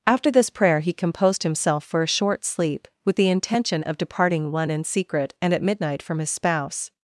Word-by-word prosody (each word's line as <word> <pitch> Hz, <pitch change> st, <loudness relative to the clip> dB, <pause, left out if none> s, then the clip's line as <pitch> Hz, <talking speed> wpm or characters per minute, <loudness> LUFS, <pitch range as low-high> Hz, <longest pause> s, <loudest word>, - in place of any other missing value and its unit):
After 260 Hz, +6 st, +4 dB
this 250 Hz, -4 st, +5 dB
prayer 175 Hz, -7 st, +3 dB
he 175 Hz, +3 st, -2 dB
composed 190 Hz, +2 st, +1 dB
himself 155 Hz, -2 st, 0 dB
for 165 Hz, +1 st, -1 dB
a 165 Hz, -, 0 dB
short 200 Hz, +4 st, +1 dB
sleep 165 Hz, -5 st, -2 dB, 0.2 s
with 195 Hz, -, +1 dB
the 195 Hz, -2 st, +5 dB
intention 190 Hz, -1 st, 0 dB
of 160 Hz, -1 st, -6 dB
departing 170 Hz, -3 st, 0 dB
one 160 Hz, 0 st, -1 dB
in 155 Hz, 0 st, -3 dB
secret 160 Hz, -6 st, -2 dB
and 180 Hz, 0 st, +2 dB
at 175 Hz, -, +1 dB
midnight 170 Hz, -7 st, -2 dB
from 165 Hz, -2 st, -5 dB
his 155 Hz, -2 st, -2 dB
Spouse. 160 Hz, -6 st, -2 dB
170 Hz, 205 wpm, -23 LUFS, 155-190 Hz, 0.2 s, this